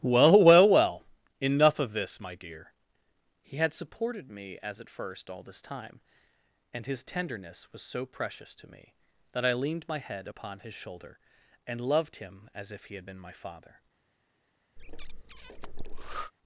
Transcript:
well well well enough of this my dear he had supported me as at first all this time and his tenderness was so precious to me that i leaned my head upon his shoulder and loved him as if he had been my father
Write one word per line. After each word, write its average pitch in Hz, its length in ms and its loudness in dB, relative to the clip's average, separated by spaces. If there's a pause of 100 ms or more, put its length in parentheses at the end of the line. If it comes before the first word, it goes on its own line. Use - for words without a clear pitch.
well 139 400 8
well 170 240 12
well 110 380 4 (340)
enough 143 380 4
of 117 160 -2
this 104 260 -4
my 92 140 -12
dear 82 400 -16 (720)
he - 140 -12
had 160 140 0
supported 220 600 -6
me 98 320 -12
as 104 180 -10
at - 80 -16
first 95 400 -10
all 92 140 -12
this 95 180 -10
time 123 400 -14 (720)
and 117 140 -8
his 135 160 -4
tenderness 113 680 -10
was - 120 -12
so 127 240 -6
precious - 480 -10
to - 120 -16
me - 280 -20 (380)
that 123 120 -2
i 123 80 4
leaned 151 340 -4
my 156 120 -4
head 101 320 -10
upon 98 340 -12
his 110 140 -14
shoulder 87 440 -14 (480)
and 120 140 -6
loved 147 360 0
him 98 380 -16
as 101 160 -10
if 101 140 -12
he 101 100 -14
had 92 120 -12
been 95 160 -14
my 90 120 -14
father - 520 -16 (2500)